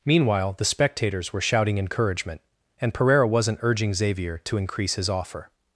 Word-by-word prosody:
Meanwhile 105 - +3
the 105 - -2
spectators 110 -8 0
were 100 -3 -5
shouting 105 +2 +2
encouragement, 95 -5 -3 0.4
and 120 -3 -2
Pereira 130 +2 +5
wasn't 110 -1 +1
urging 110 -3 0
Xavier 95 -4 -2
to 110 - -2
increase 95 -1 -2
his 95 -2 -2
offer. 95 -3 -6
105 Hz, 155 wpm, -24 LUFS, 95-115 Hz, 0.4 s, Pereira